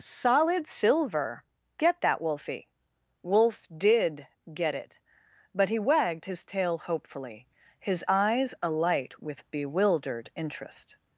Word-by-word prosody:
Solid 315 Hz, +7 st, +3 dB
silver! 295 Hz, +4 st, +1 dB, 0.3 s
Get 345 Hz, +2 st, +3 dB
that, -, -, +2 dB
Wolfie?" 155 Hz, -3 st, -5 dB, 0.5 s
Wolf 215 Hz, +4 st, +3 dB
did 165 Hz, -7 st, +3 dB, 0.3 s
"get 160 Hz, -1 st, -1 dB
it." 140 Hz, -, -10 dB, 0.6 s
But 195 Hz, 0 st, +2 dB
he 225 Hz, -, 0 dB
wagged 210 Hz, -, +2 dB
his 185 Hz, -2 st, -6 dB
tail 180 Hz, -4 st, -2 dB
hopefully, 135 Hz, -8 st, -7 dB, 0.3 s
his 185 Hz, -4 st, -1 dB
eyes 220 Hz, +7 st, +2 dB
alight 165 Hz, -4 st, 0 dB
with 150 Hz, -2 st, -11 dB
bewildered 150 Hz, -, 0 dB
interest. 155 Hz, -2 st, -6 dB
180 Hz, 115 wpm, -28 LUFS, 155-225 Hz, 0.6 s, Solid